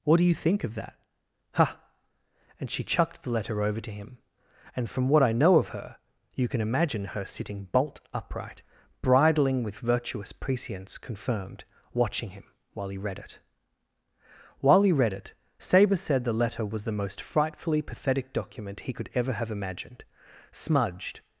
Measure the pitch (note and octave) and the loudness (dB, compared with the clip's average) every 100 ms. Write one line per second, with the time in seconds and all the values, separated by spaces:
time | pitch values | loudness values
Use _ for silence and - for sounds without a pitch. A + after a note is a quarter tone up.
0 | - E3+ F3 E3+ E3 G#3 G#2+ A#2 - _ | 4 4 4 2 0 0 -2 -6 -10 _
1 | _ _ _ _ _ - D#3+ - _ _ | _ _ _ _ _ 0 0 0 _ _
2 | _ _ _ _ _ _ C3+ - - - | _ _ _ _ _ _ -6 -6 -2 0
3 | E3 - B2+ A#2 G#2 G#2+ G#2 G#2+ A2+ G#2 | 0 -2 -4 -4 -2 -2 0 -2 -6 -10
4 | G2+ B2+ _ _ _ _ - - A#2 - | -12 -16 _ _ _ _ -10 -6 -4 0
5 | C3 D3 B2+ A#2 D#3+ F3 A2+ G#2 - - | 4 6 4 6 6 6 4 -8 -10 -16
6 | _ _ _ - B2 A2+ G#2+ C3 E3 G#2+ | _ _ _ -2 0 0 0 0 0 -2
7 | G2 G#2+ F#2+ - G#2+ G#2 F#2+ B2 D3 - | -4 -6 -8 -8 -8 -8 0 0 0 -8
8 | _ A#2+ - G#2+ G2+ - _ _ _ _ | _ -10 -6 -8 -8 -14 _ _ _ _
9 | B2+ B2+ D#3+ D#3 C3+ C3 A2 - A#2+ B2+ | 4 6 6 4 2 2 -2 -2 0 0
10 | - A2 G2 - - C3 - F#2+ G2 - | 0 -8 -10 -6 -2 -2 -2 -8 -10 -12
11 | - G#2 - A2 F#2+ G#2 - _ _ A#2+ | -10 -6 -2 -2 -4 -12 -18 _ _ 0
12 | A2 - G2+ F#2+ - _ _ - G2 G2 | 0 0 -6 -12 -20 _ _ -8 -6 -4
13 | G2+ F#2 - - _ _ _ _ _ _ | -6 -8 -12 -20 _ _ _ _ _ _
14 | _ _ _ - - _ C3+ F3+ G3+ D3 | _ _ _ -20 -20 _ 4 6 6 4
15 | A2+ F#2+ - _ _ _ - F#3 G3 F#3+ | 2 0 -12 _ _ _ 2 6 6 2
16 | - C3+ A#2+ A2+ A#2 - G#2 A2 G#2+ G#2 | 2 0 2 0 0 0 -4 -4 -2 -2
17 | G2 - - D#3 D#3 - - D#3 - - | -4 -6 -2 -2 -2 -4 -2 -2 -2 -6
18 | - C3 - A2+ G#2 - G2+ G2+ - - | -2 -2 -2 -6 -6 -10 -10 -8 -8 -6
19 | G#2 B2+ B2 G#2+ A2+ G#2 F#2+ F#2 - A#2+ | -4 -2 -2 -2 -4 -4 -4 -6 -12 -16
20 | - _ - - - - - D3+ A2 F2+ | -20 _ -20 -20 -12 -6 0 2 0 -4
21 | - - _ _ | -10 -12 _ _